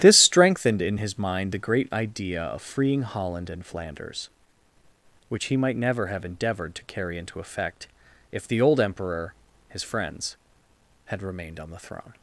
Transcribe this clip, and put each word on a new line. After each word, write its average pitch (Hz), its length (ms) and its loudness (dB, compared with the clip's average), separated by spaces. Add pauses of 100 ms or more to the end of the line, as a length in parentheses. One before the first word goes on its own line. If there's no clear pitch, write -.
This 202 160 10
strengthened 175 640 6
in 98 160 0
his 104 240 -4
mind 95 320 -2
the 101 80 -4
great 123 320 0
idea 104 500 -2
of 67 220 -6
freeing 139 380 0
Holland 90 480 -6
and 87 160 -10
Flanders, - 640 -10 (1000)
which 117 200 -4
he 135 100 2
might 131 180 2
never 120 320 0
have 95 160 -6
endeavored 90 520 -4
to - 100 -16
carry 87 320 -6
into 85 240 -10
effect - 480 -8 (420)
if - 160 -8
the 113 140 0
old 139 180 6
emperor, 92 540 -2 (340)
his - 160 -10
friends, - 540 -6 (720)
had 101 140 -8
remained 87 380 -10
on 78 120 -12
the 82 80 -14
throne. - 340 -16 (100)